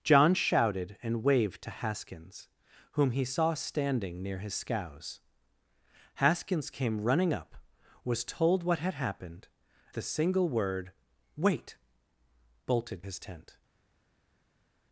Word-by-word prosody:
John 150 +2 +8
shouted 105 - +2
and 115 -1 -2
waved 125 -8 +3
to - - -7
Haskins, 95 -4 -7 0.5
whom 145 -3 +3
he 135 +3 0
saw 160 +6 +1
standing 130 - -2
near 95 0 -5
his 105 0 -6
scows. 90 - -5 1.0
Haskins 155 +1 +2
came 115 -5 -2
running 155 - +3
up, 80 - -8 0.5
was 120 -1 -1
told 170 +7 +2
what 175 -2 +2
had 180 +4 -2
happened, 95 - -6 0.5
the - - -4
single 180 +3 +1
word, 95 - -2 0.4
"Wait!" - - 0 0.9
bolted 120 -7 -1
his 95 -1 -8
tent. 80 -4 -14
120 Hz, 115 wpm, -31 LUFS, 95-150 Hz, 1.0 s, John